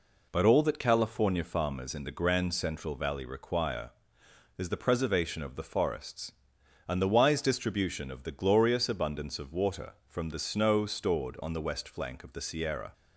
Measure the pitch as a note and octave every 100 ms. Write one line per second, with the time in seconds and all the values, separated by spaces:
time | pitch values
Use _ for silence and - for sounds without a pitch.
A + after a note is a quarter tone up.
0 | _ _ _ F2 G2+ C3 D3+ - B2 A#2
1 | A2 - G#2 F2+ D#2+ F2 D2+ C2+ C2 D2+
2 | C#2 C#2+ F2 F2+ F2+ - E2 D#2+ D#2+ C#2
3 | D2 C#2+ B1+ C#2 - E2+ D#2 A#1 A#1 _
4 | _ _ - - _ - F2 G2 - B2
5 | B2+ F#2+ E2 - C#2 B1+ - G2 D#2+ A1+
6 | - - - _ _ _ _ _ - F#2
7 | F#2+ A2 C#3 D3 C3+ B2 A2+ G2 F2+ -
8 | C2+ B1+ D#2+ D2 F#2+ G#2+ A2+ A#2+ - F#2+
9 | D#2 D2 D2 - C#2 E2 G2 E2+ - -
10 | _ - E2 D#2+ - G#2 A2 G#2+ G#2 -
11 | G2 E2 B1+ B1+ E2 D#2+ D#2 C#2+ - -
12 | C2 C2 - - - D#2+ D#2 C#2 G1+ _
13 | _